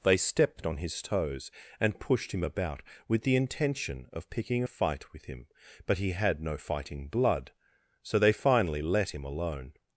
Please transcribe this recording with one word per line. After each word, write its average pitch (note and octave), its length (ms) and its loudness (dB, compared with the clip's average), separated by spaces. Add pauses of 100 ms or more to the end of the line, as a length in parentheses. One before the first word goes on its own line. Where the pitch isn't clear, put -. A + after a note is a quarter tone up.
They F#2+ 140 6
stepped - 480 0
on D#2+ 120 0
his E2 240 -6
toes D2+ 500 -4 (280)
and G#2 200 0
pushed - 340 0
him F2+ 100 -2
about D#2+ 380 -4 (260)
with A2 140 2
the C3 140 2
intention C3 760 -2
of - 180 -8
picking A#2+ 340 -2
a B2 40 -2
fight D#2 460 -2
with - 140 -18
him, B1 220 -12 (380)
but G2 120 2
he F#2+ 140 -2
had F2 300 0
no D#2 160 -2
fighting C#2+ 520 -6
blood, G#2 420 0 (500)
so - 160 -2
they G#2 160 6
finally G2+ 480 2
let F#2 300 0
him C#2+ 140 -8
alone. C#2+ 500 -6 (220)